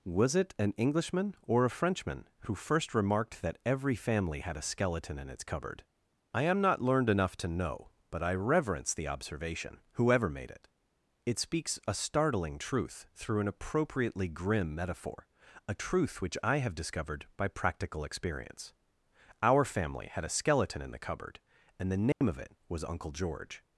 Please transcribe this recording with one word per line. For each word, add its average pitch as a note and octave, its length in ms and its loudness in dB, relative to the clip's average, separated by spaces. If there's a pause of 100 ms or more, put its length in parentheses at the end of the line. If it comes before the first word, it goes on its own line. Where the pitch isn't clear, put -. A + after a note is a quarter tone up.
WAS G2+ 280 4
it F#3 240 2
an G#2 200 2
Englishman E3+ 640 0
or A#2+ 200 4
a B2+ 60 4
Frenchman E3+ 580 -2 (180)
who G#2 100 -2
first - 400 0
remarked G#2 480 2
that E2 200 -2
every C3+ 300 0
family G2 460 0
had D2+ 180 -6
a D2+ 40 -6
skeleton E2 580 -2
in C2+ 100 -10
its B1 140 -12
cupboard? - 400 -8 (500)
I A2+ 80 2
am F3+ 180 4
not G3 220 4
learned B2+ 260 4
enough G2 300 4
to - 100 -4
know, E2+ 440 -2 (180)
but E2 140 -4
I F2 100 2
reverence G2+ 600 0
the D#2 120 -4
observation, D2 680 -6 (160)
whoever A#2+ 340 4
made D#2 220 -6
it. - 180 -18 (600)
It A#2+ 100 0
speaks - 500 -2
a G#2 60 0
startling G2+ 640 0
truth - 560 -4
through G#2+ 280 0
an G2+ 60 2
appropriately A#2+ 800 -2
grim F2 460 0
metaphor F2 540 -6 (400)
a G#2 80 -4
truth - 480 0
which F2+ 220 -4
I C3 160 2
have A#2+ 160 -2
discovered D#2 500 -6 (100)
by G2 140 0
practical - 560 -2
experience. - 680 -8 (680)
Our C3 220 6
family C#2 420 -4
had - 160 -6
a D#2+ 60 -6
skeleton B2 520 2
in C2+ 100 -8
the A#1 80 -14
cupboard, - 420 -8 (380)
and F#2 120 0
the F#2 60 2
name A#2 320 4
of C2+ 100 -4
it - 140 -12 (160)
was E2 160 -4
Uncle E2+ 260 -6
George. D2+ 520 -6 (160)